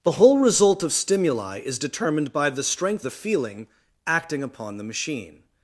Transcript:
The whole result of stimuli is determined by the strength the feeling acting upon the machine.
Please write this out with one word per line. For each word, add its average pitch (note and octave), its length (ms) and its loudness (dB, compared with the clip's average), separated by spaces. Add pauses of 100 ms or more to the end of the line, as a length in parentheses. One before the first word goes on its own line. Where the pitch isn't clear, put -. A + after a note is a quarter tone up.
The E3+ 100 2
whole B3 260 8
result G3+ 420 4
of D#3+ 120 -2
stimuli B2 640 -2
is C3 180 -8
determined D3+ 560 -4
by D3 160 0
the C3 140 -6
strength G3 420 -4
the B2+ 80 -6
feeling A2+ 560 -4 (400)
acting D#3+ 360 -2
upon G#2+ 360 -10
the G#2 40 -10
machine. G#2+ 600 -10 (200)